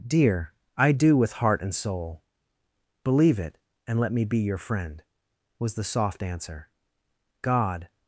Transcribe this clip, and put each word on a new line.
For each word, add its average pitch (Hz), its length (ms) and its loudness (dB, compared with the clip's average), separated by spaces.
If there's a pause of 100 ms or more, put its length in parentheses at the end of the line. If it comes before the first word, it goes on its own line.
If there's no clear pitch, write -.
"Dear, 120 480 2 (220)
I 143 180 4
do 151 220 6
with 120 180 2
heart 107 280 0
and 95 140 -4
soul. 85 480 -8 (800)
Believe 139 340 4
it, 82 220 -10 (260)
and 117 140 -2
let 117 120 0
me 117 140 0
be 113 140 0
your 101 180 -2
friend" 85 460 -6 (560)
was 113 160 -6
the 110 80 -6
soft 104 400 -4
answer. 85 480 -10 (680)
"God 101 480 -2 (180)